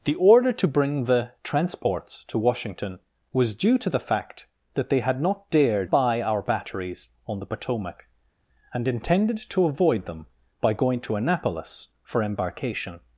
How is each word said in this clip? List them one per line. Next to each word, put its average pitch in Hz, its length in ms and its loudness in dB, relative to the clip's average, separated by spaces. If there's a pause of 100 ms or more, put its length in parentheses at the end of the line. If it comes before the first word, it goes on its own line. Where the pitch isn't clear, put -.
The 147 120 0
order 233 360 6
to - 160 0
bring 139 360 0
the 120 280 2 (120)
"transports" - 800 -2
to - 140 -4
Washington 101 600 -2 (340)
was 120 200 2
due 226 240 2
to 220 120 -2
the 135 100 0
fact - 480 -4 (260)
that 135 160 -4
they 135 120 2
had 127 200 -2
not 196 300 -4
dared 107 380 2
by 117 380 2
our 107 180 0
batteries 95 720 -6 (160)
on 101 140 -6
the 98 60 -8
Potomac, 107 600 -6 (680)
and 120 120 -2
intended 190 520 0 (120)
to 185 140 2
avoid 147 420 2
them 82 200 -10 (340)
by 110 140 2
going 127 280 0
to 110 140 -2
Annapolis 107 720 -4 (140)
for - 200 -2
embarkation. 98 760 -6 (180)